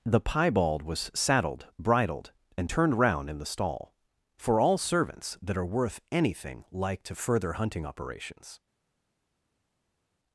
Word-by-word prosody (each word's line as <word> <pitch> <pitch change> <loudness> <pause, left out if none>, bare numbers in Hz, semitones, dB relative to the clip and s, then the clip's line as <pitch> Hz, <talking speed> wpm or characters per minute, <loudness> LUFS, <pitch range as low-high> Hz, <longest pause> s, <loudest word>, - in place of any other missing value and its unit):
The 115 -1 +4
piebald 95 - +2
was 80 +2 -4
saddled, - - +2
bridled, 120 -1 +1 0.3
and 85 -2 -3
turned 160 - +3
round 105 - +3
in 75 -1 -8
the 75 - -6
stall; - - -4 0.4
for 110 -2 +2
all 185 +10 +5
servants 170 -2 -1
that 100 -2 -3
are 90 - -1
worth 120 +6 -2
anything - - -1
like 95 0 -4
to - - -9
further 120 -2 0
hunting 105 -7 -3
operations. 70 -3 -11
110 Hz, 135 wpm, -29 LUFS, 85-125 Hz, 0.4 s, all